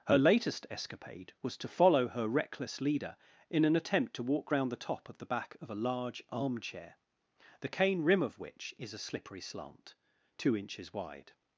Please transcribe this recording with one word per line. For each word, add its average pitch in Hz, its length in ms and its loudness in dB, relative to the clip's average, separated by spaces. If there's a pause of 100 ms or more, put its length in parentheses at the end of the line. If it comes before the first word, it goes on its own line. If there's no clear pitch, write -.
Her 143 100 8
latest 151 520 4
escapade - 720 -10
was 123 160 -6
to - 100 -8
follow 156 400 6
her 117 200 -2
reckless 123 540 -2
leader 123 340 -2 (340)
in 156 160 4
an 156 100 6
attempt 160 400 0
to 123 80 -6
walk 135 280 -2
round 135 220 2
the 120 60 -4
top - 320 -8
of 113 100 -18
the 117 60 -12
back 117 360 -6
of - 80 -12
a 110 60 -6
large 123 540 -4
armchair, 113 680 -6 (640)
the - 80 -6
cane 190 340 0
rim 175 200 4
of 110 160 -4
which - 400 -12
is 110 140 -10
a 107 60 -12
slippery - 420 -8
slant, - 540 -12 (420)
two 131 180 2
inches 98 380 -8
wide. 78 400 -8 (240)